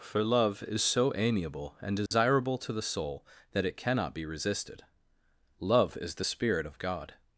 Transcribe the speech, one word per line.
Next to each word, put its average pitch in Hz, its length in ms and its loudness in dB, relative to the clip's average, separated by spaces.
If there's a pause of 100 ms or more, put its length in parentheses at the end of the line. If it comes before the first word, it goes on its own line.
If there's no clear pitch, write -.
For - 220 -2
love 113 400 2
is 110 200 -2
so 127 320 2
amiable 82 640 -2
and 101 160 -2
desirable 123 600 4
to - 160 -6
the 107 80 -2
Soul 73 420 -4 (280)
that 98 140 0
it 90 120 -2
cannot 120 380 -2
be 80 100 -6
resisted. 80 560 -4 (800)
Love 98 360 4
is 82 200 -6
the 95 100 -2
Spirit 92 420 0
of 76 140 -12
God. 87 360 -6 (220)